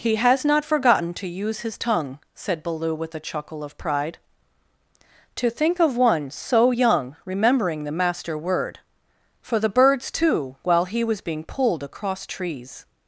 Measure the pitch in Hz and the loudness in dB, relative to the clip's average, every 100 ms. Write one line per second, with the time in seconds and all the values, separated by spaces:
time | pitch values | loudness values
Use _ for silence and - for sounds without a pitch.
0 | 233 220 247 269 294 294 - 302 247 165 | 0 2 4 4 4 0 2 2 4 4
1 | 170 175 185 180 208 214 226 - 240 196 | 2 -6 -8 -4 -4 -4 -8 -6 0 0
2 | 139 135 _ - - 160 170 160 160 156 | -2 -8 _ -10 -4 -4 -4 -2 -2 -2
3 | 160 160 - 156 - 156 147 - 175 143 | -6 -8 -8 -8 -8 -10 -10 -6 -2 -2
4 | 151 - _ _ _ _ _ _ _ _ | -2 -8 _ _ _ _ _ _ _ _
5 | _ _ _ - 240 233 311 349 320 240 | _ _ _ -2 -2 0 0 2 2 4
6 | 247 160 143 - - 233 247 240 247 170 | 4 2 -2 -10 0 4 4 4 2 2
7 | 127 147 - 190 226 262 185 156 147 160 | 0 -12 -6 0 2 2 0 -2 -4 -2
8 | 180 170 - 151 165 170 110 - _ _ | -2 -2 -6 -6 -2 -2 -2 -8 _ _
9 | _ _ _ _ - 220 208 247 262 269 | _ _ _ _ -4 0 2 4 4 4
10 | - - 330 202 135 135 180 170 180 226 | -4 0 2 2 -2 -6 2 2 2 -2
11 | 226 214 - 156 156 - 254 160 139 - | 0 -2 -4 -6 -6 0 0 0 -6 -6
12 | 202 190 - - 180 139 123 - _ _ | -6 -6 -8 -6 -6 -6 -10 -18 _ _